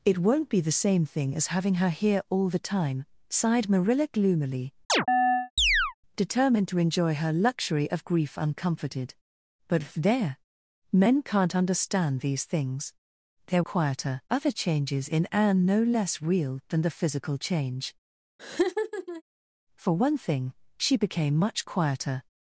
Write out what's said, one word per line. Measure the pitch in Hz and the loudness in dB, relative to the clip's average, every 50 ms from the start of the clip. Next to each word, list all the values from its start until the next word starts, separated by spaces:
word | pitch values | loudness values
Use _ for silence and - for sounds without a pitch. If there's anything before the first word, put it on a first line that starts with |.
| _ | _
"It | 208 185 | 2 2
won't | 180 170 208 262 311 311 - | 2 2 2 2 2 0 0
be | - 190 | 0 0
the | 156 160 | 0 0
same | 151 - - 202 190 180 160 | -2 0 2 2 2 2 2
thing | - - 160 139 135 135 | 0 -2 -4 -4 -4 -2
as | 160 156 - 165 | -4 -4 -2 -2
having | 185 180 202 185 | -2 0 0 0
her | 175 190 180 | 2 0 0
here | 156 - 208 208 202 190 - _ | 0 0 0 0 0 0 -2 _
all | - 190 196 185 | -2 -2 0 0
the | 170 175 - | -2 -4 -4
time," | - 202 196 165 139 131 131 139 _ - - - _ | -2 -2 -2 -2 -2 -2 -4 -8 _ -18 -20 -12 _
sighed | - - - 226 233 247 214 196 | -4 0 0 2 2 2 2 2
Marilla | 196 185 180 208 247 269 302 | 2 2 4 2 2 0 0
gloomily, | 294 - 220 196 190 180 160 147 131 131 127 127 135 _ - - - - - - 740 762 762 740 740 - - - - _ - 762 - - 1077 1077 1077 1017 _ _ _ _ | 0 0 2 2 2 2 2 0 -2 -4 -6 -6 -8 _ -16 -6 -2 -2 -2 0 2 2 2 4 2 2 0 -2 -2 _ 0 0 2 2 2 0 -2 -6 _ _ _ _
determined | - 196 - - 247 262 269 240 214 196 - | -4 -4 -2 2 2 4 4 4 2 2 0
to | 185 175 | 2 2
enjoy | 170 165 - 185 170 165 156 | 2 2 2 2 0 0 0
her | 143 156 160 | 0 -2 -2
luxury | 156 165 196 247 - - - - 160 147 147 - | 0 2 0 0 0 -2 -4 -2 0 -2 0 -2
of | - 165 - | -4 -6 -4
grief | - 175 170 151 143 - | -2 -2 0 0 -2 -4
uncomforted. | 170 160 151 151 - - 180 160 - - 135 - 135 127 - - _ _ _ _ _ _ _ _ _ _ | -4 -4 -4 -4 -2 -2 -2 -2 -2 -4 -6 -6 -6 -8 -8 -12 _ _ _ _ _ _ _ _ _ _
"But | - 175 165 151 - - | -2 -2 -2 -2 -4 -6
there | 165 147 196 240 269 214 147 135 _ _ _ _ _ _ _ _ _ _ _ - | 0 2 2 2 2 0 -4 -4 _ _ _ _ _ _ _ _ _ _ _ 4
men | 185 196 226 254 294 - | 4 6 6 4 2 0
can't | - 208 202 185 170 - | 0 2 2 2 2 2
understand | 180 185 180 185 - - - - 190 170 147 135 127 | 0 0 0 0 -2 -2 -2 0 0 0 0 -2 -2
these | - 139 139 131 - | -2 -2 -2 -2 -4
things!" | _ - 156 139 131 131 135 - - _ _ _ _ _ _ _ _ _ _ _ | _ -2 -2 -2 -2 -4 -6 -8 -12 _ _ _ _ _ _ _ _ _ _ _
There | - 185 180 165 | -2 0 0 0
quieter | - - 185 160 139 135 - - 143 131 135 _ _ | 0 0 0 0 0 -2 -2 -4 -6 -6 -6 _ _
other | 233 277 - 302 220 | -4 0 0 -2 -2
changes | - - 185 156 147 143 131 139 139 135 - | 0 -2 0 0 0 0 0 -2 -4 -2 0
in | 160 156 175 | 0 0 0
Anne | - - 208 214 208 190 185 180 | 2 2 2 4 4 4 4 4
no | 185 196 214 233 | 4 4 2 2
less | 240 240 233 202 180 - - | 2 2 0 0 -2 -4 -4
real | 151 160 185 185 151 131 131 135 _ _ | -2 0 0 0 0 -2 -4 -8 _ _
than | - 160 160 | -2 0 0
the | 170 | 0
physical | - - 180 151 139 143 - - 143 | -2 -2 -2 -2 -2 -4 -4 -4 -6
change. | 139 - - 190 156 139 127 127 127 - - - _ _ _ _ _ _ _ _ _ - - - - 370 370 359 427 440 427 - 392 349 - 349 330 _ _ _ _ _ _ _ _ _ _ _ | -4 -4 -2 -2 -2 -2 -2 -4 -6 -8 -10 -14 _ _ _ _ _ _ _ _ _ -18 -12 -2 0 0 0 0 -4 -6 -4 -6 -10 -10 -10 -14 -14 _ _ _ _ _ _ _ _ _ _ _
For | _ - 190 | _ -2 -2
one | 165 170 233 294 311 | 0 2 2 0 0
thing, | 254 - - 151 131 131 131 - - - - _ | -2 -2 -2 -2 -2 -4 -6 -10 -14 -20 -20 _
she | - - - 277 | -6 -2 0 2
became | 214 214 202 - 175 151 143 147 | 0 0 -2 0 -2 0 2 2
much | 156 190 226 - - - | 2 0 0 -2 -6 -10
quieter. | - - 190 160 143 135 - - 143 131 135 - _ _ _ | -4 -2 -2 0 0 -2 -2 -4 -6 -6 -6 -8 _ _ _